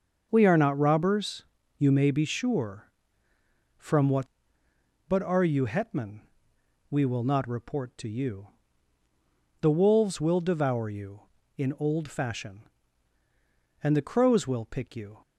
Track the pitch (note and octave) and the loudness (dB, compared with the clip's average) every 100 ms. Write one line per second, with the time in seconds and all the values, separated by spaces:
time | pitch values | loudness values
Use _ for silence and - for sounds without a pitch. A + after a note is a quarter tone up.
0 | _ _ _ A3+ G3+ E3 C#3+ C#3+ D3 D#3+ | _ _ _ 6 6 6 4 4 2 4
1 | F3+ G#3 G3 - _ _ _ _ C#3+ C#3 | 2 -2 -4 -12 _ _ _ _ 2 4
2 | C#3+ C#3 D#3 - B3+ G#3+ G#2+ G2 _ _ | 2 0 -2 -2 -2 -2 -4 -10 _ _
3 | _ _ _ _ _ _ _ _ - D3+ | _ _ _ _ _ _ _ _ 0 2
4 | C#3 C3+ - _ _ _ _ _ _ _ | 2 0 -4 _ _ _ _ _ _ _
5 | _ F#3+ G3 F3+ F3 C#3+ B2 E3 A3+ D#3 | _ -4 0 0 2 0 0 -4 -4 -6
6 | G#2+ G#2+ _ _ _ _ _ _ _ C#3+ | -8 -14 _ _ _ _ _ _ _ -2
7 | C3+ B2 A#2+ C#3 B2 A#2+ - D3 B2+ - | -2 -2 -2 -2 -4 -8 -6 -8 -8 -12
8 | A#2 A2+ C3+ G2 G2 _ _ _ _ _ | -10 -6 -6 -8 -16 _ _ _ _ _
9 | _ _ _ _ _ _ D#3 D#3 G3 A3 | _ _ _ _ _ _ 0 2 4 4
10 | G#3 - D3+ F3+ F3 D#3+ C#3 A#2+ A2 G2+ | 0 -2 -2 0 -2 -2 0 -2 -6 -10
11 | G2 G2+ _ _ _ - C3 - D3 D#3+ | -12 -16 _ _ _ -6 -6 -2 -2 -2
12 | D3+ - B2+ - A2 G2 - _ _ _ | -6 -6 -6 -6 -12 -18 -20 _ _ _
13 | _ _ _ _ _ _ _ _ D3 D3 | _ _ _ _ _ _ _ _ 0 0
14 | - A#3+ B3+ A3+ C3 B2 A2+ - A#2+ A#2 | 0 2 4 2 0 -6 -6 -10 -10 -12
15 | G#2 G#2+ _ | -16 -18 _